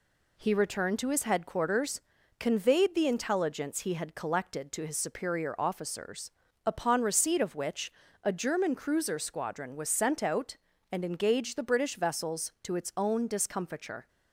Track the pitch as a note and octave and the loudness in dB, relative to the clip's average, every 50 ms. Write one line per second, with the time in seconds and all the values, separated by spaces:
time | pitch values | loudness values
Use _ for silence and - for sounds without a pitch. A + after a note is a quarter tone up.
0 | _ _ _ _ _ _ _ _ - G#3+ G#3 G3 G#3 - - G3+ F#3 F#3 G3+ - | _ _ _ _ _ _ _ _ 2 2 4 4 4 2 2 0 0 0 0 0
1 | - C4 C#4 - - A3+ G3 F3 E3 - - F#3 D#3+ D#3+ G3 A#3 C#4+ C#4+ - - | 0 0 0 0 2 2 0 0 0 -2 0 0 2 2 2 0 0 0 -6 -8
2 | _ _ _ _ _ _ _ _ - A#3+ A#3 G#3+ F3 A#3+ C4+ F4 G4 F#4+ E4+ E4+ | _ _ _ _ _ _ _ _ 0 2 2 4 6 6 6 6 4 4 4 2
3 | D#4 C#4+ A#3+ A#3 - - G#3 F#3+ F3 D#3 D3+ - C#3+ C#3+ - - - F#3+ F3 D#3+ | 2 2 2 0 0 0 2 2 2 0 0 -4 -6 -6 -6 -4 -2 -2 -2 -2
4 | E3+ D#3 _ - - D#3 D#3+ F3+ F#3+ _ - D3 C#3 C#3+ - - D#3+ D#3 D3 - | -4 -8 _ -8 -4 -2 -2 -2 -2 _ -8 -8 -8 -8 -8 -8 -6 -4 -4 -4
5 | - E3 _ - F#3+ F3+ E3+ E3 D#3+ C#3+ - - D3 E3+ F#3+ - D#3 - - - | -6 -6 _ -6 -4 -2 -2 -2 -2 -4 -2 0 -2 -2 -2 -2 -8 -8 -8 -10
6 | - - - - - - _ _ _ _ _ _ _ A3+ A3 - - A#3+ A#3+ B3 | -10 -12 -12 -12 -14 -14 _ _ _ _ _ _ _ -2 -2 0 2 2 4 4
7 | A#3 G#3 F#3+ - - D#4+ E4+ E4+ A#3 E3+ - D3 C#3 D3+ - - - - _ - | 4 2 4 2 4 4 2 2 2 0 0 -4 -4 -2 -4 -6 -10 -10 _ -20
8 | - - _ _ - G#3 F#3+ E3+ - B3+ D#4+ F4+ G4 F4 B3+ - - C#4+ D4 D#4+ | -20 -20 _ _ 0 0 0 2 0 0 2 2 2 2 0 0 0 0 0 0
9 | D#4 - E3 D3+ - - - D#3+ C3 A2 G#2+ - C#3 B2+ C3+ D3 D3+ - - - | 2 0 -4 -4 -4 -6 -6 -4 -4 -4 -6 -8 -10 -10 -8 -6 -2 -2 0 2
10 | G#3+ A#3+ D4+ - A3 D#3+ D#3 A3 C#4 - - _ _ _ _ _ _ _ - F3+ | 4 2 2 2 2 2 2 0 -2 -4 -14 _ _ _ _ _ _ _ -6 -4
11 | F3+ F3 F3 D#3+ G3+ G#3+ A#3 C4 A#3 - - - C4 - B3 A#3+ C#4+ - - G3 | -2 -4 -2 2 4 4 4 4 2 -4 -6 -6 0 0 2 2 2 -2 -2 0
12 | F3 E3+ D#3 - - D#3+ E3 D#3+ - - _ _ - - F3+ F3 F3 - _ F#3 | 0 0 0 -2 -4 -4 -4 -4 -6 -8 _ _ -6 -4 -4 -2 -4 -4 _ -2
13 | G3+ G#3 A3 A3+ A#3 A3+ G#3+ G3+ - - - G3 F3+ - D#3+ D3+ - - A2 A#2+ | 0 0 2 0 0 -2 -2 -2 -2 -2 -2 -4 -4 -4 -8 -12 -10 -12 -12 -12
14 | - _ _ _ _ _ | -12 _ _ _ _ _